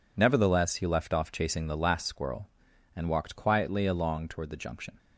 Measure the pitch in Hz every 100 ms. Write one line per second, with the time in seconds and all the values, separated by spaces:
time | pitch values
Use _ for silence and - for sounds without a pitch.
0 | _ - 117 135 101 90 87 - 90 82
1 | - 82 78 - 82 82 80 78 85 85
2 | - - 69 62 101 _ _ _ _ -
3 | 82 80 - - 107 107 82 101 98 87
4 | 82 78 80 - 78 76 - 60 - -
5 | _